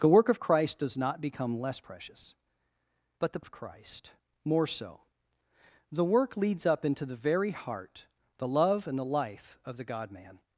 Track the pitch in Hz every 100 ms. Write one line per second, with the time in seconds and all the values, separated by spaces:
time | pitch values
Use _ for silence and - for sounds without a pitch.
0 | 156 196 226 233 - 160 156 - 139 131
1 | 131 147 147 - 123 117 131 127 - 90
2 | - - - _ _ _ _ _ _ _
3 | _ _ 165 175 - - 107 104 - -
4 | - _ _ _ 151 160 151 - 98 -
5 | _ _ _ _ _ _ - _ _ 151
6 | 175 226 262 208 202 196 175 156 151 135
7 | 139 120 139 175 208 170 - 107 92 -
8 | - _ _ _ 127 139 175 202 180 135
9 | 131 147 120 98 - - - 120 120 117
10 | 107 95 92 92 _